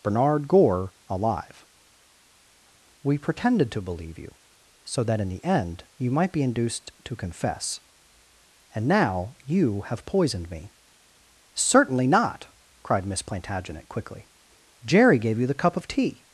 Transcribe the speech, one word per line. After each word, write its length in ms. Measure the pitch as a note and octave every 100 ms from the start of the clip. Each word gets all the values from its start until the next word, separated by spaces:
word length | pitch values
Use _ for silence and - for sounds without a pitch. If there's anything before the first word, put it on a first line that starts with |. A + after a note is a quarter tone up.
Bernard 440 | G#2+ G#2+ C#3 D3+ C#3+
Gore 460 | F#3 C#3+ F2+ F#2+ _ -
alive. 580 | F#2+ A2 E2+ - - - _ _ _ _ _ _ _ _ _ _ _ _ _
We 140 | C#3 D3
pretended 540 | - - B3 A#3+ B2+
to 100 | A2+
believe 380 | F#2 E2+ D#2+ D#2+
you, 160 | D#2 - _ _ _ _
so 200 | - -
that 160 | A2+ A2
in 80 | F#2+
the 160 | F#2
end 420 | E3 F#3 F2 F2 - _
you 120 | B2
might 220 | C#3+ F#3
be 100 | D#3
induced 500 | C3 A#2 A#2 - - _
to 120 | - A#2+
confess." 640 | F2+ - A2 - - - _ _ _ _ _ _ _ _ _
"And 120 | A2 A#2+
now 480 | G#3 C3+ F#2 F#2+ -
you 380 | C3 F#3 C3+ G2+
have 240 | - - -
poisoned 440 | G3 D#3+ F#2+ E2+
me." 240 | E2+ G2 _ _ _ _ _ _ _ _
"Certainly 540 | - - C4 B3 B2+ B2+
not," 400 | F#3+ D3+ - - _ _ _
cried 240 | - G#2 F#2+
Miss 160 | F#2+
Plantagenet, 680 | - G#2+ - F#2+ F#2 D2 -
quickly. 400 | - - G2+ - _ _ _ _ _
"Jerry 340 | A2+ F3 B3 C#3
gave 200 | A2+ A2
you 80 | B2+
the 80 |
cup 220 | C#3 F3 F3+
of 120 | -
tea." 380 | - A3 - _